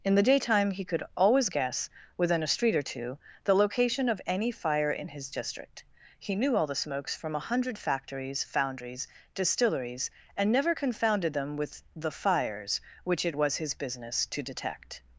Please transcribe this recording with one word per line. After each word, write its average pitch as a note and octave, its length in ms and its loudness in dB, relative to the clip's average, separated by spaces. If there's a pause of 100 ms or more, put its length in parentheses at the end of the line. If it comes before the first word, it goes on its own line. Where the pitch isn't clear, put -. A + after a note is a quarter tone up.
In G3 120 4
the G3+ 80 6
daytime, A3 480 4
he F#3+ 120 -6
could E3+ 200 -2 (120)
always G#3+ 340 6
guess, C3+ 380 -4 (300)
within E3+ 240 4
a D#3 60 0
street A3 280 2
or D3 60 4
two, B2 380 -6 (240)
the G3 100 4
location A#3+ 560 2
of G#3 160 0
any G3 240 0
fire D3+ 400 0
in - 200 -4
his C#3 200 -10
district. - 540 -8 (340)
He - 180 -4
knew B3 220 2
all E3+ 80 4
the C#3+ 80 -4
smokes C#3 420 -4
from D#3 200 -4
a D3 100 -2
hundred B3 320 -2
factories, C3+ 680 -4
foundries, B2+ 640 -2 (280)
distilleries, D3 760 0 (260)
and G#3 160 2
never C#4 220 2
confounded G#3+ 600 0
them D3 240 -2
with D3 240 -6 (120)
the D#3 180 -4
fires A#2+ 680 0 (240)
which F3+ 220 0
it D#3 100 0
was D3 220 2
his D3+ 160 -4
business A#2+ 540 -6
to - 140 -6
detect. - 600 -8 (160)